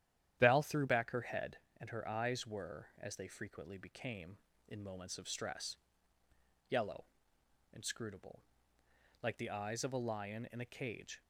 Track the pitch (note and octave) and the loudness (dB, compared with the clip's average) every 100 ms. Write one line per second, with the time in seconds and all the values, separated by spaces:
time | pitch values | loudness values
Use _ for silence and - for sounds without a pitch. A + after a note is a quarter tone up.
0 | _ _ _ _ A#2+ C#3 - D3+ C3+ B2 | _ _ _ _ 10 10 6 2 6 4
1 | A#2 B2 - - - - _ - A2+ A#2 | 4 -2 0 -2 -2 -8 _ -14 -6 -4
2 | - A2 A#2+ B2 A2+ G#2 E2+ D2 - - | -2 0 2 0 -2 -4 -4 -8 -10 -10
3 | G#2 - F#2 - G#2 - D2+ G2 F#2 - | -8 -6 -10 -8 -8 -8 -8 -8 -10 -8
4 | C3 G#2 E2 G2 _ _ - G#2+ G2+ F#2 | -6 -6 -8 -14 _ _ -12 -8 -8 -8
5 | F2+ - F2+ - G#2+ - - - _ _ | -8 -8 -6 -4 -4 -4 -8 -10 _ _
6 | _ _ _ - _ _ _ B2+ G2+ - | _ _ _ -20 _ _ _ 2 2 -4
7 | - _ _ _ _ _ _ - - - | -12 _ _ _ _ _ _ -6 -6 -4
8 | A2+ F#2 - - - _ _ _ _ - | -6 -6 -14 -16 -20 _ _ _ _ -20
9 | - - A#2+ - A2+ G2+ G#2 A2+ C3+ B2+ | -20 -2 -2 0 -2 0 0 0 0 0
10 | A#2 G#2+ G2+ G#2+ A#2+ A#2+ A#2+ - C3 G2+ | 0 0 -2 -4 -6 -6 -8 -4 -4 -4
11 | - - | -8 -12